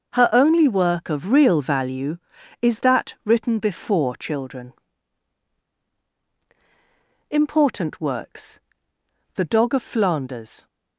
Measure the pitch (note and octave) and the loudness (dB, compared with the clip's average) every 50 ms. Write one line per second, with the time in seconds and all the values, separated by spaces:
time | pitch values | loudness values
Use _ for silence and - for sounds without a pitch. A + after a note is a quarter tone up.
0 | _ _ - B3 B3 - - B3 C#4 D#4 D#4+ E4+ D#4 C4 G3 F#3+ F3+ F3 F3 E3 | _ _ 2 2 2 4 4 4 4 4 4 4 2 2 2 2 0 0 0 -2
1 | _ - D#3 C#3+ C#3+ F#3+ A#3+ D4 D4+ A#3+ F3 D3+ C3 D#3+ C#3+ C3+ C3 C3 C3 C3 | _ -6 -6 -6 -2 2 4 4 6 4 4 2 0 0 -2 -2 -2 -4 -4 -4
2 | C3+ C#3+ E3 E3+ _ _ _ - - - - _ - A#3+ A3 - - B3+ B3+ - | -4 -6 -6 -8 _ _ _ -20 -20 -20 -8 _ 0 0 0 2 2 2 2 2
3 | - - - _ _ G#3 A#3 A3+ - A#3+ A3+ G#3+ E3+ G#3 F3 - - - G#3+ F3 | -2 -6 -18 _ _ 0 0 0 2 -2 -4 -2 -2 -4 -4 -4 -4 -2 0 0
4 | C#3+ B2+ B2 _ - - D3+ C#3+ C3 B2+ - B2+ B2 B2+ _ _ _ _ _ _ | 0 0 -4 _ -8 -6 -6 -6 -6 -8 -12 -14 -14 -14 _ _ _ _ _ _
5 | _ _ _ _ _ _ _ _ _ _ _ _ _ _ _ _ _ _ _ _ | _ _ _ _ _ _ _ _ _ _ _ _ _ _ _ _ _ _ _ _
6 | _ _ _ _ _ _ _ _ _ _ _ _ _ _ _ _ _ _ _ _ | _ _ _ _ _ _ _ _ _ _ _ _ _ _ _ _ _ _ _ _
7 | _ _ _ _ _ _ D4 D4+ D4+ - - D#4 D4 C4 - - F#3 - - - | _ _ _ _ _ _ 0 0 0 2 2 2 2 2 2 -2 -6 -6 -4 -4
8 | D#3+ D3 B2+ A#2 - _ _ - - - - _ _ _ _ _ _ _ _ _ | -4 -4 -4 -4 -8 _ _ -18 -16 -16 -18 _ _ _ _ _ _ _ _ _
9 | _ _ _ _ _ _ _ - F3+ - - A3 A#3 A#3 C#4 B3+ - - - A#3 | _ _ _ _ _ _ _ -6 -4 0 2 2 2 2 0 -4 -4 -4 -2 0
10 | G3+ F#3 E3 D3 C3 A#2+ C3 A#2 A2 - - - _ _ _ _ _ _ _ | 0 0 0 -2 -4 -8 -10 -12 -12 -14 -18 -20 _ _ _ _ _ _ _